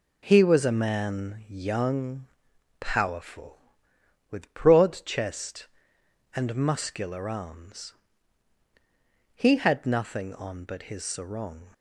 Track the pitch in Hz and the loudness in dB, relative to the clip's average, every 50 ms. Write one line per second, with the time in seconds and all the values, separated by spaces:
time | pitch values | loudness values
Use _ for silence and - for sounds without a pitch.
0 | _ _ _ _ - - 202 202 190 175 170 147 131 127 117 113 113 110 107 104 | _ _ _ _ 4 6 8 8 10 8 6 6 6 2 2 2 0 0 0 -2
1 | 104 104 101 98 98 98 101 110 107 - 101 95 90 101 107 117 123 127 135 135 | -2 -2 -4 -4 -6 -8 -10 -12 -14 -14 -12 -8 -4 -2 -2 0 0 0 -2 -2
2 | 131 127 131 135 131 _ _ _ _ _ _ _ _ _ _ _ - - - 113 | -4 -6 -10 -12 -14 _ _ _ _ _ _ _ _ _ _ _ -6 -2 0 0
3 | 104 90 87 85 - - - 85 - - - _ _ _ _ _ _ _ _ _ | 0 0 -4 -10 -14 -16 -18 -18 -18 -20 -20 _ _ _ _ _ _ _ _ _
4 | _ _ _ _ _ _ - 101 - _ _ - - 156 165 160 185 185 - - | _ _ _ _ _ _ -12 -12 -12 _ _ 4 8 8 8 8 8 4 0 -10
5 | - - - - 110 98 - - - - - - - _ _ _ _ _ _ _ | -10 -6 -4 -4 -4 -4 -6 -10 -12 -12 -14 -16 -20 _ _ _ _ _ _ _
6 | _ _ _ _ _ _ - 131 127 117 113 123 139 151 151 - - - _ - | _ _ _ _ _ _ -6 -4 -4 -2 -2 0 0 0 0 -2 -6 -10 _ -8
7 | 101 87 90 92 95 107 110 107 92 82 80 85 85 98 98 - - - _ _ | -8 -8 -8 -8 -6 -6 -6 -6 -8 -10 -14 -18 -20 -20 -18 -18 -18 -18 _ _
8 | _ _ _ _ _ _ _ _ _ _ _ _ _ _ _ _ _ _ _ _ | _ _ _ _ _ _ _ _ _ _ _ _ _ _ _ _ _ _ _ _
9 | _ _ _ _ _ _ _ _ - 247 277 269 - 185 147 127 - 127 120 120 | _ _ _ _ _ _ _ _ 4 4 4 4 4 2 0 2 0 0 0 0
10 | 110 - - 107 95 95 95 - 95 98 92 90 90 - 95 92 - - 107 92 | -2 -4 -8 -8 -8 -8 -10 -10 -10 -10 -10 -10 -10 -12 -12 -12 -10 -12 -12 -10
11 | - - - - 90 90 104 113 110 90 80 80 87 92 90 _ | -10 -10 -10 -10 -10 -10 -8 -8 -8 -10 -10 -14 -20 -20 -20 _